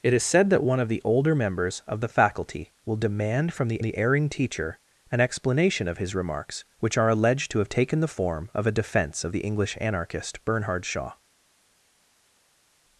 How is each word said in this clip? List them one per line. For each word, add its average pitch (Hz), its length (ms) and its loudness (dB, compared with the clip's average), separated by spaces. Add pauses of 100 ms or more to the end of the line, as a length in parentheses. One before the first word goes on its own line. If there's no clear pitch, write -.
It 123 100 4
is 120 100 2
said 196 260 4
that 190 140 4
one 127 160 2
of 117 100 -2
the 110 140 -2
older 139 320 2
members 92 520 -2
of 107 140 -4
the 117 80 -4
faculty - 640 0 (140)
will 110 100 -2
demand 110 580 -2
from 123 140 -2
the 113 160 -2
the 110 160 -2
erring 139 340 2
teacher 110 480 -4 (320)
an 120 100 0
explanation 131 680 2
of 87 100 -4
his 98 160 -4
remarks 85 500 -4 (140)
which 113 200 0
are 113 120 6
alleged 113 420 2
to 110 60 2
have 101 120 2
taken 131 300 2
the 160 80 0
form 87 460 -4
of 104 140 0
a 107 100 2
defense 92 460 -2
of 87 100 -4
the 98 80 -2
English 104 400 -2
anarchist 90 640 -4
Bernhard 98 400 -2
Shaw. - 300 -6 (1900)